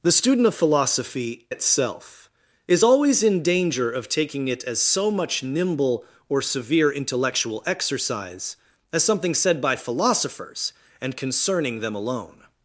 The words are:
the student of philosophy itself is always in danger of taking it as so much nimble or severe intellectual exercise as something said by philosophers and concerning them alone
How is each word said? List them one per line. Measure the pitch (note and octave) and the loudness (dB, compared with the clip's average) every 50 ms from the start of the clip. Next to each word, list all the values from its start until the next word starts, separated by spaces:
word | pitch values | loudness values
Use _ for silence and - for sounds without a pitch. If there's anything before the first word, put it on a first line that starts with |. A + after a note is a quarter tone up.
| - | 2
the | E3+ | 4
student | E3+ - - B3 C#4 A#3+ A#3+ | 2 4 4 4 4 4 4
of | A3 - | 2 4
philosophy | - E3+ D#3 D3+ C#3+ C3+ B2+ - C3 A#2+ - - C3+ A#2+ A#2 A#2+ - _ _ | 2 2 4 4 4 2 2 0 -2 -4 -6 -6 -6 -6 -6 -8 -10 _ _
itself | - - - - - - C3 A2 - - - - - - - _ _ _ _ _ _ _ _ | -10 -4 0 0 2 2 0 -2 -4 -10 -16 -20 -20 -20 -20 _ _ _ _ _ _ _ _
is | - F3+ E3 | 0 4 6
always | G#3+ A#3 C4 C#4+ D4 C#4+ B3+ - | 6 6 6 6 6 2 2 4
in | G#3 A3 G3 F3+ | 2 2 2 2
danger | D3 F3 F3+ F#3 F3+ E3+ C3 B2 B2 A#2 | 2 2 2 2 0 0 0 0 -2 -2
of | A#2+ B2+ A2 - | -2 -6 -6 -4
taking | - D#3 D#3 C#3+ - C#3 C3+ C3 | -2 -2 -2 -2 -4 -4 -4 -4
it | B2 B2 - | -4 -4 -6
as | B2+ A#2 - | -6 -4 -2
so | - - - F#3+ G3+ G#3+ | 0 0 0 0 0 0
much | G#3 F#3+ E3+ D3+ - - | 0 -2 -2 -2 -4 -6
nimble | C3 C3 C3+ D#3+ F#3 F#3 E3 C#3 C#3 C3 A#2+ G#2+ - - _ _ _ _ | -4 -4 -2 -2 0 0 0 0 2 0 0 -2 -4 -14 _ _ _ _
or | C#3 C#3 | -2 -2
severe | C3+ - - C3+ A#2 A2 D#3 E3 D#3 D3 | 0 -2 -4 -6 -2 0 2 4 4 2
intellectual | C3+ C#3+ C#3 - C3 B2 B2+ B2+ B2 - - A#2 A2 A2 - | 2 -2 -6 -2 -2 0 -2 0 0 -2 -4 -2 -6 -4 -4
exercise | E3 F#3 F#3 - - C#3+ B2 - - B2 G#2 G2 F2+ F2+ F#2+ - - - _ _ _ _ _ _ _ - | -4 -4 -2 -2 -4 -2 -4 -2 -4 -4 -4 -6 -10 -10 -10 -12 -12 -12 _ _ _ _ _ _ _ -2
as | E3 - | 0 2
something | - G#3+ F3+ E3 F3+ E3 | 2 2 2 0 -2 -2
said | - - F#3+ E3+ C#3+ | 0 2 2 2 2
by | B2+ C3+ B2+ | 2 -2 -2
philosophers | - - B2+ A#2+ C#3 G3 B3+ A#3 - - - - - F#2 C#2+ - - - - _ _ _ _ _ _ | -2 -4 -6 -2 0 2 2 2 2 -2 -4 -6 -10 -16 -14 -10 -8 -8 -8 _ _ _ _ _ _
and | B2 C3+ B2+ | -8 -6 -6
concerning | - C#3 C3 B2+ - - G3 F#3+ F3 D3+ B2+ A#2 A2+ | -4 -6 -4 -2 -2 0 0 0 0 0 -2 -4 -4
them | G#2+ A2 G#2+ | -4 -4 -4
alone | G2+ G#2 A#2+ B2+ A#2 F#2+ D#2 C#2+ - - _ _ _ | -4 -4 -4 -4 -4 -6 -10 -16 -20 -20 _ _ _